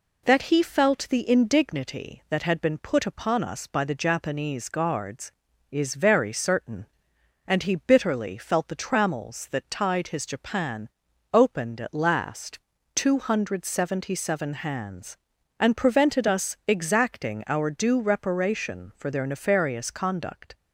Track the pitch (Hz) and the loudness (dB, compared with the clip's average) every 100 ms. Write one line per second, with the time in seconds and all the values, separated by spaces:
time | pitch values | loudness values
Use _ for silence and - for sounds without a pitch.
0 | _ _ - 269 - 330 339 - 277 269 | _ _ 4 4 6 2 4 2 2 2
1 | - 254 - 247 220 294 302 143 131 123 | 0 -2 4 4 6 4 2 -4 -6 -10
2 | - - _ 151 170 165 160 156 - 294 | -12 -16 _ -2 0 0 0 -2 0 0
3 | 196 - 220 233 135 98 - 143 139 143 | 0 -4 -2 -2 -2 -8 -4 -4 -2 -2
4 | 170 165 - 147 151 135 - 156 170 127 | 0 0 -2 -4 -4 -6 -6 -2 -2 -2
5 | 98 107 - _ _ _ _ 139 139 139 | -6 -12 -16 _ _ _ _ -4 -4 2
6 | 196 202 107 - - 180 - 101 107 _ | 4 4 2 -2 0 -2 -2 -12 -12 _
7 | _ _ _ _ - 185 190 180 - 254 | _ _ _ _ -2 -2 0 -4 6 6
8 | 185 127 104 98 - 165 - 160 - 233 | 6 -2 -4 -10 0 0 0 -10 0 2
9 | 202 123 - - - 135 _ - 196 180 | 2 -2 -8 -14 -6 -6 _ -2 0 0
10 | 170 151 - 135 - 208 156 110 107 _ | -2 -8 -6 -10 -6 -4 -2 -6 -10 _
11 | _ _ _ 214 254 - 117 117 117 151 | _ _ _ 6 6 2 -6 -6 -6 0
12 | 165 156 - - - - _ _ _ - | 2 2 -2 -12 -16 -18 _ _ _ 0
13 | 277 277 - 214 202 190 - - 180 190 | 2 2 2 0 0 -4 -4 -2 0 -2
14 | - 185 - 156 147 135 156 135 104 92 | -4 -6 -4 -4 -4 -4 -6 -6 -6 -10
15 | - - _ _ _ _ 233 226 262 277 | -16 -20 _ _ _ _ 2 4 4 6
16 | 294 269 220 190 - - - 202 165 208 | 4 2 0 0 -2 -4 -2 0 2 2
17 | 247 - 117 107 110 151 151 147 220 254 | 0 -2 -8 -6 -4 -2 -2 0 2 2
18 | 208 202 196 180 185 220 - 92 92 _ | 2 0 0 0 0 -2 -6 -8 -12 _
19 | 143 139 135 139 - 202 151 117 - - | -4 -4 -4 -4 2 2 2 -2 -8 -4
20 | 185 185 - - - - _ | -4 -4 -8 -12 -20 -20 _